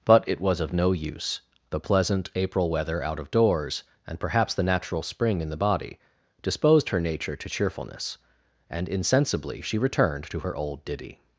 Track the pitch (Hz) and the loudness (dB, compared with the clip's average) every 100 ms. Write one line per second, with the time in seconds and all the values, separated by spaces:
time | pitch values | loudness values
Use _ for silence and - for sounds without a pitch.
0 | - 110 - 92 95 85 80 87 90 90 | 8 6 6 0 0 0 0 2 2 0
1 | 78 - - - _ _ _ 87 - 98 | -4 -8 -8 -8 _ _ _ -8 2 2
2 | 92 98 90 95 95 95 87 78 78 80 | 4 -2 -2 -4 -2 0 0 0 -2 -4
3 | 71 76 73 113 113 85 73 - _ _ | -4 -6 -2 4 4 4 -2 -8 _ _
4 | - - 85 117 113 - 90 90 - 85 | -12 -6 0 2 2 0 2 0 0 -6
5 | 78 - 117 95 78 78 104 90 65 - | -6 -2 0 0 -2 -2 0 0 -4 -14
6 | _ _ _ _ - - 151 156 - 92 | _ _ _ _ -6 2 6 6 4 -2
7 | 85 78 - 73 - - 101 - 60 - | 0 -2 -6 -8 -8 -2 -2 -2 -10 -10
8 | - - _ _ _ _ _ 82 90 95 | -12 -12 _ _ _ _ _ -6 -4 -2
9 | 90 131 147 80 71 58 - 107 131 - | 2 2 2 -2 -4 -8 -4 -2 0 2
10 | 98 71 - 80 90 78 73 71 - 73 | 2 0 -6 -6 -4 -4 -6 -6 -8 -8
11 | - - _ | -8 -16 _